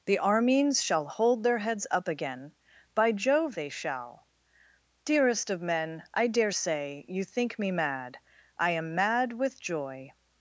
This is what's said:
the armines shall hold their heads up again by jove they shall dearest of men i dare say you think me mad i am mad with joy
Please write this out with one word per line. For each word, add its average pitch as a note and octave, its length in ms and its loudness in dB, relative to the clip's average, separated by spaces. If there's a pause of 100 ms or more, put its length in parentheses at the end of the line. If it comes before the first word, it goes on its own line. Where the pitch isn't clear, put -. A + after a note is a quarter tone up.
the G3 120 2
armines B3+ 640 2
shall D#3+ 240 0
hold A3+ 380 2
their A#3+ 160 2
heads G#3+ 320 -4
up - 160 0
again C#3 460 -6 (420)
by A3+ 160 4
jove C4 460 2
they D3 140 -4
shall B2+ 600 -8 (760)
dearest C4 460 2
of F3+ 100 0
men D#3+ 440 -2 (100)
i A#3 140 2
dare A3 240 2
say D3 580 -4
you F#3 160 -2
think A#3+ 340 -4
me G3 120 0
mad C#3 480 -2 (400)
i F3 140 2
am D#3+ 220 -2
mad A#3 380 2
with C4 260 -2
joy C3+ 520 -6 (300)